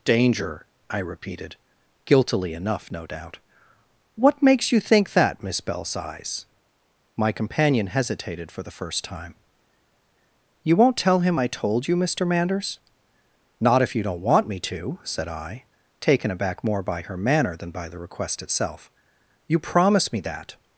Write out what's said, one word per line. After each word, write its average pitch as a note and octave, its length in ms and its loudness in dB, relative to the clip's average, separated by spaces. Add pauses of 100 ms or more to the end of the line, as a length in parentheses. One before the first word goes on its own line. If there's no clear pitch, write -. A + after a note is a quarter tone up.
"Danger!" A#2 640 2 (220)
I G#2+ 100 -4
repeated, F2 580 -10 (480)
guiltily G#2 500 2
enough, F#2 360 -4
no E2 140 -8
doubt. D#2+ 320 -12 (800)
"What C4+ 260 4
makes C4+ 300 4
you A#3 80 4
think G#3 340 4
that, C3+ 300 2
Miss F#2+ 180 -4
Belsize?" E2 840 -8 (680)
My A2 160 2
companion A#2+ 560 0
hesitated F#2 640 -4
for F#2 120 -10
the F2 140 -14
first E2+ 260 -8
time. E2+ 320 -12 (1300)
"You D#3+ 140 4
won't A#3+ 200 6
tell F#3 240 2
him F3 200 2
I B2 100 0
told A#2 400 -2
you, F3 80 2
Mister F3+ 300 -2
Manders?" F3 540 -2 (800)
"Not A#2+ 240 6
if - 100 -2
you A2 80 0
don't F2+ 200 -4
want C#3 260 4
me G2 140 -6
to," F#2 420 -8
said - 240 -6
I, E2 380 -10 (340)
taken B2+ 320 2
aback F#2 320 -4
more G#2 180 0
by F2 220 -4
her F#2 140 -10
manner A2 380 0
than E2+ 140 -10
by E2+ 180 -8
the F2 120 -12
request F2 420 -8
itself. - 500 -6 (560)
"You D#3+ 120 0
promise F#3+ 520 2
me G#2+ 100 -2
that?" D#2+ 340 -10 (220)